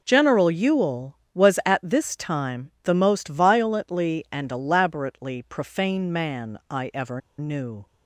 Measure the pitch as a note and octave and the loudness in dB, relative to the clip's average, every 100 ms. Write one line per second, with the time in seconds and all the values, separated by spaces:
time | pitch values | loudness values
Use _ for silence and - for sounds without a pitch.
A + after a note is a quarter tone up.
0 | - C4 D4 A3+ F3 E3 B3 D4+ E3+ B2 | 4 4 6 6 4 2 0 2 0 -2
1 | C3 - _ F3+ G3 F#3 - F#3+ F3 B3+ | -10 -16 _ 4 4 6 0 0 2 -2
2 | - - - D3+ C3+ B2 C3+ _ - F3+ | -2 -10 -4 -4 -2 -6 -10 _ 0 4
3 | G3 G3+ - C#3+ F3+ A#3 A3+ G#3+ - F3 | 4 2 -4 4 4 4 2 -4 -4 -4
4 | E3+ D#3+ - C#3+ C3+ B2+ C#3 F3 F#3 D3+ | -2 -4 -6 -8 -6 -6 0 2 2 -2
5 | C3+ _ C3+ B2+ - - - - F#3+ F#3+ | -8 _ -10 -10 -10 -10 -8 -4 -2 -2
6 | F#3 E3+ D#3+ B2+ A2+ G#2+ _ C3+ B2+ C3+ | -4 -4 -4 -6 -10 -14 _ -8 -6 -8
7 | B2+ B2+ _ - D3 D3 B2 G#2+ G2+ _ | -8 -10 _ -10 -6 -6 -8 -10 -16 _